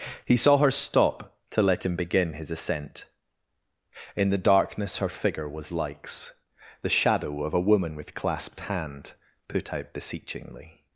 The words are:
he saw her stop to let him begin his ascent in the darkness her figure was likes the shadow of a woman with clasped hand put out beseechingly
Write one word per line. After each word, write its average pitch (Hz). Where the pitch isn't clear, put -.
he 123
saw 143
her 139
stop -
to -
let 95
him 90
begin 87
his 78
ascent 78
in 98
the 98
darkness 98
her 92
figure 80
was 76
likes -
the 156
shadow 76
of 78
a 90
woman 92
with 76
clasped -
hand 76
put -
out 73
beseechingly -